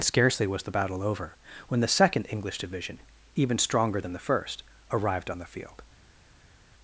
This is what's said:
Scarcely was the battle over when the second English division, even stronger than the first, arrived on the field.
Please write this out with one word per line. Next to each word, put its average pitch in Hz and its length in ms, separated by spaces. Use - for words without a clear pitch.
Scarcely 123 440
was 95 160
the - 80
battle 95 340
over 101 320
when 120 140
the 113 60
second 180 420
English 101 300
division, 92 420
even 123 220
stronger 110 420
than 90 160
the 90 60
first, - 420
arrived 98 400
on 87 100
the 85 60
field. - 380